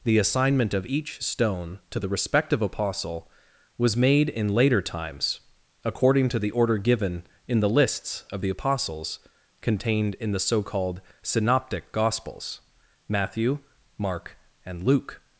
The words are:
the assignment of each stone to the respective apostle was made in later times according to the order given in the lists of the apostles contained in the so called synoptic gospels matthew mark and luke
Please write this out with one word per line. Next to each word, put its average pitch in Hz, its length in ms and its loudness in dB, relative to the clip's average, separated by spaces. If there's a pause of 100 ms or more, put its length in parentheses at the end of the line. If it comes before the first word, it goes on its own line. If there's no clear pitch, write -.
the 110 140 4
assignment 127 560 2
of 95 120 -2
each 147 360 -4
stone 92 680 -2
to - 100 -4
the 95 100 -4
respective 110 520 0
apostle 95 680 -4 (480)
was 117 200 2
made 143 320 4
in 107 180 -2
later 113 340 4
times - 600 -6 (440)
according 131 420 4
to 120 100 -2
the 104 140 -2
order 117 260 2
given 98 480 0 (220)
in 117 140 2
the 101 80 4
lists - 640 0
of 95 100 -6
the 95 80 -2
apostles 90 720 -4 (420)
contained 107 540 0
in 110 160 -4
the 95 80 0
so 107 240 0
called 92 380 -4 (200)
synoptic 110 680 0
gospels - 720 -4 (460)
matthew 110 520 0 (380)
mark 92 400 -4 (260)
and 87 180 -8
luke 127 380 0 (200)